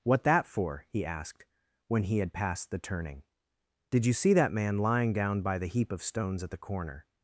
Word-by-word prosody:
"What 130 +1 +4
that - - +5
for?" - - -4
he - - -3
asked - - -8 0.4
when 115 -2 +2
he 105 +3 0
had 90 -4 -2
passed 95 -1 -3
the 95 - -4
turning. 80 -7 -7 0.7
"Did 125 -2 +3
you 125 - +5
see 190 - +5
that 170 - +5
man 105 -1 0
lying 115 +1 +3
down 100 -1 0
by 95 0 -1
the 90 0 -4
heap 115 +6 -1
of 95 -4 -5
stones 95 -5 -3
at 90 - -9
the - - -9
corner?" 80 -7 -8
100 Hz, 215 wpm, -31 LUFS, 90-115 Hz, 0.7 s, that